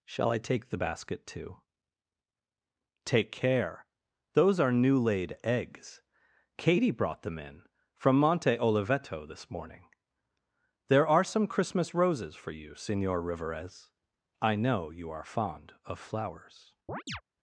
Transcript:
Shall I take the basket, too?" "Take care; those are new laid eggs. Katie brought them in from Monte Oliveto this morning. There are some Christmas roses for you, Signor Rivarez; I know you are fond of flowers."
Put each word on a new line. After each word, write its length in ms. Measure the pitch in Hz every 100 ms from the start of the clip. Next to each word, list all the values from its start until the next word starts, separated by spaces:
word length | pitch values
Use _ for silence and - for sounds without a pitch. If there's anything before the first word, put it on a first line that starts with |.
Shall 240 | - - 117
I 80 | 117
take 320 | - 127 -
the 80 |
basket, 520 | 90 85 82 - 90 -
too?" 340 | 82 80 90 _ _ _ _ _ _ _ _ _ _ _ _ _ _
"Take 260 | - 120 -
care; 520 | - 127 127 87 87 - _ _ _ _
those 260 | - 185 180
are 120 | 131
new 260 | 123 131 135
laid 400 | 117 98 87 -
eggs. 580 | 110 120 87 - - - _ _ _ _ _ -
Katie 380 | - 180 247
brought 280 | 113 92 78
them 140 | - 80
in 300 | 73 76 _ _ _
from 260 | _ 135 131
Monte 380 | 151 170 147 117
Oliveto 720 | 117 107 98 135 - 80 76
this 240 | 78 -
morning. 380 | 87 80 - _ _ _ _ _ _ _ _ _ _ _
There 200 | 135 156
are 160 | 160
some 240 | 185 220 208
Christmas 460 | - 180 190 165
roses 420 | 170 180 147 82
for 160 | - -
you, 240 | 78 76
Signor 460 | 73 - 101 95 90
Rivarez; 680 | 85 85 80 80 90 - _ _ _ _ _ _
I 140 | 110
know 340 | 104 123 110 80
you 220 | 85 82
are 140 | 78
fond 480 | - - 101 76 80 -
of 140 | - 90
flowers." 760 | - 110 104 80 - - - _ - - - - _ _